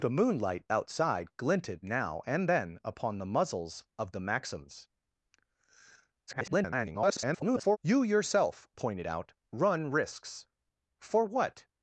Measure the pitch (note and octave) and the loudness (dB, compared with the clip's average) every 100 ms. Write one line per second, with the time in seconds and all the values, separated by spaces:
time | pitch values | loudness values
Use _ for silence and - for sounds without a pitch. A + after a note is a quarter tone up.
0 | B2+ C3+ B3 D#3 G2 F2+ - A2 - - | 0 2 2 2 0 -2 0 0 0 0
1 | D#3+ G2 E2+ - B2 F#3+ C#3 F#2+ F#2+ B2 | 2 2 -4 -4 0 0 0 -8 -4 -2
2 | G2 D#2 - D3+ F3+ E3+ F2+ E2+ A#2 - | -2 -4 -2 0 2 2 0 -6 -10 -4
3 | A#2+ G2+ F#2+ A#2+ F3 F#2+ E2 - _ - | -4 -2 -2 0 0 -2 -6 -10 _ -8
4 | G#2+ G2+ F#2 A#2+ - F2 C#2 - - _ | -6 -4 -2 -2 -2 -10 -12 -20 -20 _
5 | _ _ _ _ _ _ _ _ - - | _ _ _ _ _ _ _ _ -20 -20
6 | _ _ - - - E3+ F#3+ C3 A2 - | _ _ -10 -6 0 2 2 0 -2 2
7 | G3 - B2 - F#3+ B3+ F#3+ G#3+ D3+ C4 | 2 2 -2 0 0 2 2 2 2 2
8 | A#3 G#3 - G3+ A2+ - - - A#2+ F#2+ | 4 2 4 2 2 -2 -20 -4 -4 -2
9 | E2+ E2 - _ _ A2 G3 E3 D3+ D3 | -4 -4 -6 _ _ 0 2 2 0 0
10 | - - - - - _ _ _ _ _ | 0 -6 -14 -16 -18 _ _ _ _ _
11 | - A3 A3 B3+ D#3+ - _ _ | 0 2 2 0 -2 -4 _ _